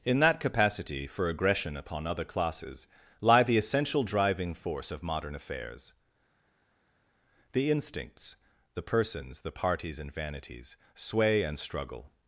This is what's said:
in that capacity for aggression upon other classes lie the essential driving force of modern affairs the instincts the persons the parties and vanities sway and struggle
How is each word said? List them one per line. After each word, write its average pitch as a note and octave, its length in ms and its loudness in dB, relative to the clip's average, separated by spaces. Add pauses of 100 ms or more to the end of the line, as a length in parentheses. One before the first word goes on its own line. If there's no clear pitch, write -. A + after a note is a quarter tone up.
in C3 160 2
that D#3+ 200 4
capacity G2+ 640 0
for F2 240 -2
aggression E2+ 480 0
upon D#2 300 -6
other E2 180 -4
classes D#2+ 640 -4 (320)
lie A#2 240 8
the A#2 140 4
essential C#3+ 460 2
driving G2 520 0
force D2+ 360 -4
of D2+ 120 -8
modern D2+ 320 -4
affairs A#1+ 580 -10 (1600)
the C#3 180 2
instincts - 640 -4 (400)
the - 80 -6
persons D2 600 -2
the D#2 100 -6
parties E2 480 -2
and C#2+ 120 -8
vanities C#2 640 -10 (180)
sway A2 480 2
and D2+ 140 -2
struggle B1+ 540 -8 (160)